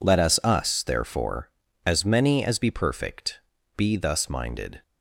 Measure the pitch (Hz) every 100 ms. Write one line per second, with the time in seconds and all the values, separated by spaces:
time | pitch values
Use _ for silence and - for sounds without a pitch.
0 | 95 90 82 - 117 98 - - - 60
1 | 57 - 53 53 - _ _ _ - 82
2 | 101 113 139 143 107 113 117 - 76 -
3 | - - - - _ _ _ - 104 107
4 | 80 73 - 65 60 60 50 - _ _